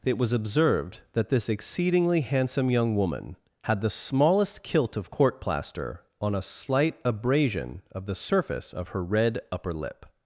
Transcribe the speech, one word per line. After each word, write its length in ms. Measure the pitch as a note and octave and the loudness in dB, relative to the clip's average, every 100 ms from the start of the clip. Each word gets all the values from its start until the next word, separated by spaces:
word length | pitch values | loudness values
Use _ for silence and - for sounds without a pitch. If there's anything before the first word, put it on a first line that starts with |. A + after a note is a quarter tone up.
It 140 | B2+ A2+ | 0 0
was 160 | A#2 | 2
observed 680 | A#2 G#2+ B2 D#3+ F2+ D#2+ - _ | 0 0 2 4 2 -2 -12 _
that 160 | - G#2+ | -2 2
this 180 | B2+ - | 0 0
exceedingly 720 | G#2+ - - F3+ F3 F3 F3 | -2 -2 0 2 2 2 2
handsome 500 | C3 C3+ B2+ - C3 | 2 0 0 0 2
young 240 | A#2+ A#2 | 2 4
woman 400 | G#2 F#2+ B1+ G#1 - _ _ | 2 0 -2 -8 -14 _ _
had 160 | - G#2+ | -2 0
the 80 | G#2+ | 0
smallest 720 | - - C3 D3+ G3 G3 - | -2 -2 2 4 4 0 -4
kilt 340 | - D#3+ A#2+ A2 | -2 0 0 -4
of 140 | F#2 | -8
court 280 | - C3+ - | 2 2 2
plaster 640 | - D2 - - B1+ - _ _ | -2 -2 -4 -8 -8 -8 _ _
on 140 | G#2 | -2
a 80 | G2 | -2
slight 560 | - - - C3 D#3 - | -4 -10 -2 2 2 0
abrasion 800 | B2 G#2+ A#2+ C#3+ C#3 G2 B1 E2 _ | -4 -2 0 2 2 0 -6 -10 _
of 160 | F#2+ G2 | -10 -6
the 80 | |
surface 580 | F#2+ - F#3+ - B1 - | -4 0 0 0 -6 -6
of 160 | - F2+ | -8 -6
her 140 | G2 | -6
red 380 | F2 G#2+ A#2 A2+ - | 0 2 2 -2 -8
upper 220 | F2+ F#2 | -8 -6
lip. 320 | D#2+ C#2+ - - _ | -6 -6 -10 -20 _